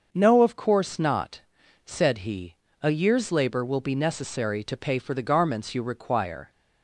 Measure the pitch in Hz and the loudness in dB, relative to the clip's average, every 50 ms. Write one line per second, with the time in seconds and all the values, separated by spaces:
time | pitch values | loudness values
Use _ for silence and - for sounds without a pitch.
0 | _ _ _ 180 196 220 240 240 233 233 - - - 220 208 196 180 - - - | _ _ _ 4 6 6 8 8 6 4 2 -2 0 2 2 2 2 -2 -4 -2
1 | 160 151 127 98 - - - - _ _ _ _ _ _ _ _ _ - - - | 0 0 0 0 -2 -4 -10 -20 _ _ _ _ _ _ _ _ _ -16 -2 0
2 | 175 143 120 95 92 113 104 92 90 87 _ _ _ _ _ _ - 151 151 156 | 2 2 2 -2 -6 -8 -8 -8 -10 -12 _ _ _ _ _ _ -2 -2 0 2
3 | 175 202 233 254 214 - 175 156 135 123 110 127 123 123 135 135 131 139 135 135 | 2 2 2 2 0 0 0 0 0 0 0 -4 -4 -2 -4 -2 -2 -2 -2 0
4 | 151 165 156 - 139 - - 139 113 107 104 107 107 - 139 - - 151 131 127 | -2 -2 -2 -4 -10 -8 -4 -4 -2 -2 -2 -4 -4 -6 -8 -6 -4 -4 -4 -4
5 | - - 139 135 117 - 147 151 175 160 120 107 113 - - 123 113 120 117 _ | -4 -4 -6 -6 -2 0 2 2 2 0 -2 -4 -6 -6 -6 -6 -6 -6 -8 _
6 | - - 127 113 98 90 80 69 71 _ _ _ _ _ _ _ | -4 -2 -2 -2 0 -4 -8 -12 -14 _ _ _ _ _ _ _